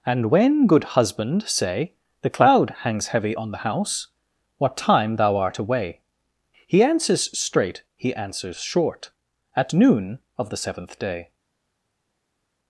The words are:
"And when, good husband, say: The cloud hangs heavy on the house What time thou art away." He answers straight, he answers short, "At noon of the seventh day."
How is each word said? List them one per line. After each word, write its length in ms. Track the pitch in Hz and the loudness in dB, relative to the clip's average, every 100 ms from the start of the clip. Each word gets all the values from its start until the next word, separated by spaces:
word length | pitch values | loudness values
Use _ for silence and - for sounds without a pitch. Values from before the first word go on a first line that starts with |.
"And 280 | - 123 110 | -2 -2 2
when, 340 | 160 254 302 | 4 4 4
good 300 | 240 156 - - | 6 4 4 2
husband, 500 | 107 - 110 185 - | 2 -2 -4 -4 -2
say: 460 | - 92 95 165 _ _ _ | -4 -2 -4 -6 _ _ _
The 80 | 143 | -8
cloud 400 | - 240 262 131 - | 4 6 6 2 -2
hangs 280 | 120 107 - | -4 -4 -2
heavy 280 | 117 104 | -2 -2
on 180 | - 110 | -6 -8
the 140 | 101 113 | -6 -4
house 420 | 123 208 - - _ _ _ _ _ | -4 -4 -8 -10 _ _ _ _ _
What 220 | 135 - | -2 -2
time 400 | - 170 110 110 | 2 2 2 0
thou 180 | 107 101 | 2 2
art 220 | 95 - | -2 -4
away." 420 | 104 123 90 - _ _ _ _ _ _ _ | -4 -2 -4 -10 _ _ _ _ _ _ _
He 160 | 180 | 4
answers 560 | 254 330 - 185 - - | 4 2 0 -2 -2 -6
straight, 440 | - 156 95 - _ _ | -2 -2 -2 -6 _ _
he 160 | 123 | -6
answers 480 | 117 101 - 92 82 | -4 -8 -8 -10 -10
short, 480 | - - - - - _ _ _ _ - | -4 -2 -2 -4 -20 _ _ _ _ -6
"At 160 | 131 | -2
noon 460 | 160 262 131 95 117 _ - | 4 6 4 0 -10 _ -10
of 100 | 107 | -8
the 100 | 101 | -6
seventh 400 | - 87 87 - | -8 -10 -14 -8
day." 340 | 104 87 85 _ _ _ _ _ _ _ _ _ _ _ _ _ | -8 -8 -12 _ _ _ _ _ _ _ _ _ _ _ _ _